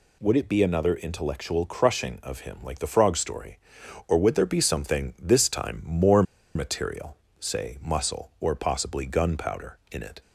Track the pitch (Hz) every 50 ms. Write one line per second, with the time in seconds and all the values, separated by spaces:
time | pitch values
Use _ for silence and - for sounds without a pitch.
0 | _ _ _ _ 104 101 117 143 131 - 104 104 101 90 87 80 80 87 85 -
1 | - 78 76 - 78 73 69 - - - 85 85 87 - - - - 123 - -
2 | - 65 58 - - 65 67 - - - 50 - - 64 67 - - - - 113
3 | 107 98 80 - - - 53 53 - - - _ _ _ - - - - - -
4 | - - 87 82 90 110 147 - - 180 180 175 156 - - 73 73 - 78 71
5 | 69 64 - - - 82 117 135 - - - - - - 58 53 50 - 82 82
6 | 90 98 101 104 95 _ _ _ _ _ _ 78 71 - - - - 50 50 -
7 | - 78 - _ _ _ _ _ - - - 52 55 58 62 69 - 80 78 76
8 | - - - - - _ _ _ - 82 73 - - 80 67 - - 76 73 69
9 | 67 67 - 85 85 85 82 - - 52 50 - - - - _ _ _ - 67
10 | 55 - - - _ _